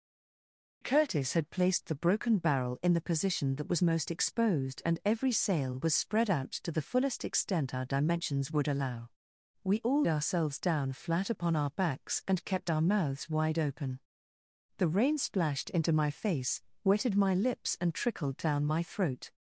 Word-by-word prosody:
Curtis 215 - +2
had 165 -2 +1
placed 185 0 +1
the 160 - -2
broken 200 +8 +2
barrel 130 -7 0
in 180 0 +4
the 170 - +2
position 165 -5 0
that 150 +1 -6
was 175 - +1
most 165 -2 +1
exposed, 165 - 0
and 165 0 +1
every 230 +5 +2
sail 140 - +1
was 160 +2 +2
spread 220 +1 +2
out 140 -9 0
to 170 - -5
the 155 - -1
fullest 255 - -1
extent 155 -10 0
our 130 0 -2
dimensions 145 0 0
would 150 -1 0
allow. 130 -5 -2 0.5
We 200 +3 +1
all 280 +5 +3
ourselves 155 -1 0
down 145 -7 0
flat 170 - -2
upon 175 -7 0
our 145 -2 +1
backs 160 -3 -2
and 190 -1 0
kept 185 -3 -2
our 155 -1 +2
mouths 165 -6 +1
wide 155 +1 0
open. 135 -3 -2 0.8
The 180 - +2
rain 245 - +2
splashed 160 - -1
into 165 -3 +1
my 155 -1 +3
face, 145 - -2 0.2
wetted 200 +2 +3
my 195 -2 +4
lips, 235 +7 0
and 175 -2 +1
trickled 150 - -2
down 145 -2 0
my 155 +3 0
throat. 170 - -3
165 Hz, 170 wpm, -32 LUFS, 145-190 Hz, 0.8 s, in